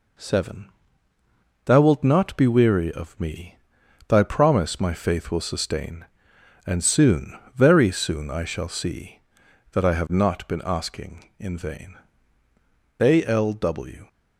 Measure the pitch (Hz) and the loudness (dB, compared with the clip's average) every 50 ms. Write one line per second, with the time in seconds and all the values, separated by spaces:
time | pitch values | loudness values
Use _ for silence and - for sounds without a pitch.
0 | _ _ _ _ - - - 98 - - - - 104 - _ _ _ _ _ _ | _ _ _ _ -6 -2 -2 -2 -2 -4 -12 -16 -18 -20 _ _ _ _ _ _
1 | _ _ _ _ _ _ _ _ _ _ _ _ _ - 123 143 147 156 147 - | _ _ _ _ _ _ _ _ _ _ _ _ _ 4 6 6 6 6 4 4
2 | - 131 143 180 196 - - - 135 123 117 123 120 113 104 90 85 82 - - | 2 2 2 2 0 -2 0 0 0 4 4 4 4 6 4 2 0 -2 -6 -8
3 | 85 - _ - 87 80 76 82 85 92 _ _ _ _ _ _ _ _ _ _ | -12 -12 _ -8 -8 -8 -8 -12 -16 -20 _ _ _ _ _ _ _ _ _ _
4 | - _ 113 104 101 - - - 147 160 147 104 80 - - - 92 87 85 - | -2 _ 4 4 4 2 2 2 4 4 4 2 0 -2 -4 -4 -4 -4 -4 -4
5 | - - 87 82 - - 87 85 - - - 90 - - - 76 69 73 82 82 | -4 -4 -4 -4 -4 -4 -6 -6 -6 -6 -8 -8 -6 -6 -6 -6 -6 -10 -14 -16
6 | - _ _ _ _ _ _ _ _ _ _ _ _ - 92 87 85 - - - | -18 _ _ _ _ _ _ _ _ _ _ _ _ -4 -4 -2 -2 0 2 4
7 | 151 131 87 71 - - - - _ - _ - 127 147 180 170 123 95 90 - | 4 4 4 2 -2 -12 -18 -20 _ -18 _ 4 4 6 6 6 4 2 0 -4
8 | - - 85 76 73 71 67 82 82 - - - 87 87 - - - 90 - 90 | -6 -6 -6 -6 -8 -8 -6 -6 -6 -8 -8 -8 -10 -8 -8 -8 -6 -6 -8 -8
9 | 90 - - _ _ _ _ _ _ _ _ _ _ _ _ 101 90 90 85 82 | -14 -18 -20 _ _ _ _ _ _ _ _ _ _ _ _ 0 0 2 0 0
10 | 85 78 87 92 101 98 87 - - - 87 82 - - 92 82 - - - - | -2 0 0 2 2 2 0 -4 -8 -8 -8 -8 -6 -6 -6 -6 -6 -10 -12 -14
11 | - - 73 82 - _ _ _ - 95 87 85 - 80 73 - - 92 - - | -16 -16 -18 -20 -20 _ _ _ -10 -8 -8 -8 -8 -10 -10 -12 -16 -20 -20 -20
12 | _ _ _ _ _ _ _ _ _ _ _ _ _ _ _ _ _ _ _ _ | _ _ _ _ _ _ _ _ _ _ _ _ _ _ _ _ _ _ _ _
13 | 113 127 160 165 - - 113 110 110 107 107 107 - 85 78 71 64 65 60 - | 2 4 4 2 2 0 -2 0 0 -2 -4 -4 -4 -4 -4 -6 -10 -14 -16 -18
14 | - _ _ _ _ _ _ | -20 _ _ _ _ _ _